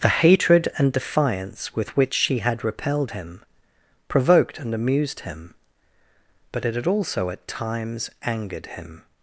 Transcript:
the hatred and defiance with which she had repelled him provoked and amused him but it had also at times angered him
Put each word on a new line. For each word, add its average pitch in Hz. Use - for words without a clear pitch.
the -
hatred 170
and 139
defiance 117
with -
which 135
she -
had 117
repelled 143
him 87
provoked 143
and 117
amused 135
him 82
but 120
it 113
had 127
also 180
at -
times 113
angered 104
him 82